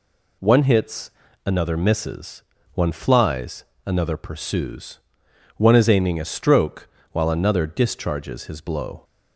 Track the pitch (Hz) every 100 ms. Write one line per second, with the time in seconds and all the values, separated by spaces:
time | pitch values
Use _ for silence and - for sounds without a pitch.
0 | _ _ _ _ 95 127 135 113 - -
1 | - _ _ _ - 92 80 82 98 110
2 | 67 50 - - _ _ _ - 85 -
3 | - 127 98 65 62 - _ _ - 90
4 | 80 78 - 82 - 107 65 58 - -
5 | _ _ _ _ _ _ 110 120 110 98
6 | 92 80 80 - - 135 78 - - _
7 | _ 82 80 82 95 98 80 - 120 -
8 | - 73 71 60 - 76 85 76 55 50
9 | _ _ _